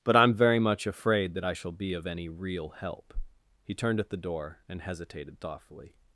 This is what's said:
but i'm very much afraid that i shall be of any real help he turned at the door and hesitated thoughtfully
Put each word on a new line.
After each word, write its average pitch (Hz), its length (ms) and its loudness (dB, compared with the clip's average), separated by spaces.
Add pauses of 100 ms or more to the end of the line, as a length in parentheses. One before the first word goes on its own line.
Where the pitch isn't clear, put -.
but 117 120 4
i'm 120 180 10
very 117 260 6
much 107 280 2
afraid 101 480 0
that 90 80 -4
i 90 100 -2
shall 87 180 -8
be 92 220 -4
of 85 140 -6
any 85 200 -6
real 85 420 -6
help - 440 -10 (500)
he 101 120 -6
turned 113 240 0
at 104 100 -4
the 98 80 -6
door 82 500 -8
and 92 140 -10
hesitated 80 580 -10
thoughtfully - 540 -12 (220)